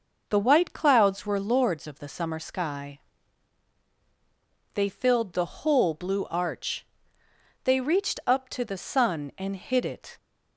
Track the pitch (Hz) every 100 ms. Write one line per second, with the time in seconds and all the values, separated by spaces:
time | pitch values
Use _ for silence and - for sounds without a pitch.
0 | _ _ _ 208 214 311 359 - 302 247
1 | 202 196 208 202 202 254 247 160 - 147
2 | 143 - 165 160 - - 160 143 143 139
3 | _ _ _ _ _ _ _ _ _ _
4 | _ _ _ _ _ _ _ 214 202 -
5 | 254 240 208 180 170 - 311 285 175 160
6 | 180 196 - 175 175 127 - - _ _
7 | _ _ _ _ _ _ - 262 262 370
8 | - - - 262 - - 233 196 - 269
9 | 233 165 143 - 190 190 - 254 170 127
10 | - - _ _ _